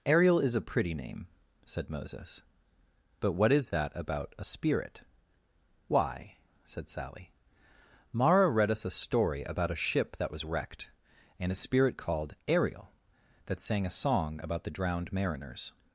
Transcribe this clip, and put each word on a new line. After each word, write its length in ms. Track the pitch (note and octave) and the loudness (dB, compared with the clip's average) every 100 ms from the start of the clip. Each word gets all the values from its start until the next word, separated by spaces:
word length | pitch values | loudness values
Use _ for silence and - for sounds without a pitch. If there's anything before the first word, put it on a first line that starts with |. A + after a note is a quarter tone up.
"Ariel 340 | - D#3+ F3+ E3+ | 4 6 6 6
is 160 | C3 | 4
a 60 | A#2 | 0
pretty 340 | - - F2 | 0 0 0
name," 320 | D#2 A#1 - E2+ _ _ _ | -2 -6 -10 -14 _ _ _
said 260 | - - - | -8 -6 -4
Moses. 520 | D2+ - - - - _ _ _ _ _ _ _ _ | -6 -6 -10 -10 -12 _ _ _ _ _ _ _ _
"But 140 | G#2+ | -2
what 180 | E2+ G#2+ | 4 4
is 180 | D3 C3 | 4 2
that 220 | D#2+ D2 | -2 -2
about 380 | - D#2+ D2+ - - | -4 -4 -4 -6 -6
a 60 | |
spirit?" 580 | - - D#3 A#2 - - - _ _ _ _ _ _ _ _ | -4 -2 0 0 -2 -14 -20 _ _ _ _ _ _ _ _
"Why," 480 | C#3+ C#2+ B1+ G2+ - _ _ | 2 2 -6 -16 -20 _ _
said 240 | - - D#2 | -12 -12 -8
Sally, 460 | - C2+ - F2+ _ _ _ _ _ _ _ _ | -8 -8 -12 -18 _ _ _ _ _ _ _ _
"Mara 360 | A2+ C3+ F#3+ F#3 | 0 4 6 6
read 220 | A2 G#2 | 4 4
us 140 | A2 | 2
a 60 | F#2 | -2
story 520 | - - A#2 F#2 C#2+ | -6 0 2 2 0
about 280 | C#2 D#2+ F2 | -4 0 0
a 40 | |
ship 400 | E2 - C#3+ A2 - | 0 0 0 -2 -4
that 140 | E2+ | -6
was 140 | D#2 | -4
wrecked, 460 | D2+ D#2 C2+ - - _ _ _ _ _ | -4 -4 -4 -12 -16 _ _ _ _ _
and 140 | F2+ | -4
a 40 | |
spirit 420 | F#2+ - C3 C3 - | -2 0 2 2 0
called 380 | - D#2+ D2+ - - | -4 -2 -4 -8 -2
Ariel, 440 | E3+ B2 - G#2+ _ _ _ _ _ - | 0 0 -4 -18 _ _ _ _ _ -8
that 120 | F#2+ | -2
sang 260 | - G#2 F#2 | 0 0 0
a 40 | |
song 480 | - C#3+ A#2 D#2 D#2 | 0 0 2 0 -6
about 220 | D#2+ E2+ | -4 -4
the 60 | - | -4
drowned 440 | D#2+ F#2 F2 F2 | -2 -2 -2 -2
mariners." 580 | F#2+ F#2+ C#2+ C#2 - - _ _ | -2 -2 -4 -8 -10 -10 _ _